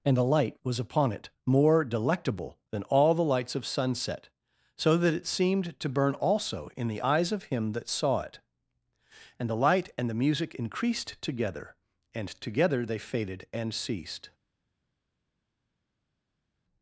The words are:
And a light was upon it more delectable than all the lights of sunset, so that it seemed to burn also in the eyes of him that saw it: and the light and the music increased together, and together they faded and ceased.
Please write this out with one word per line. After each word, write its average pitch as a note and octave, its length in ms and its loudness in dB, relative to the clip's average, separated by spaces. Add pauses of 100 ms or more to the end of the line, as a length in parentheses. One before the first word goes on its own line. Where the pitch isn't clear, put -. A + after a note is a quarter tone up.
And C3 140 4
a B2 60 4
light C3 400 2
was B2 160 -4
upon C3 320 0
it - 180 -10 (160)
more D3+ 380 6
delectable A2+ 720 -2 (140)
than G#2 120 -4
all C#3+ 300 4
the E3 100 0
lights B2+ 320 0
of C3 100 -4
sunset, - 640 -4 (460)
so D#3+ 220 4
that E3+ 160 4
it - 140 -6
seemed F#3 520 0
to D3+ 100 -4
burn C#3 260 2
also D3 600 -2
in A#2+ 120 -2
the A2 140 -4
eyes E3 320 2
of G3 120 -6
him A2 280 -2
that A#2 160 -6
saw B2+ 320 0
it: - 180 -12 (1000)
and A#2 100 -4
the A2 80 0
light E3 400 4
and B2 120 -2
the A2+ 120 -2
music D3+ 340 0
increased - 680 -4
together, A#2 540 -6 (400)
and G#2+ 140 -6
together B2+ 560 0
they A2 140 -4
faded F#2+ 540 -6
and A2+ 220 -4
ceased. - 540 -8 (2500)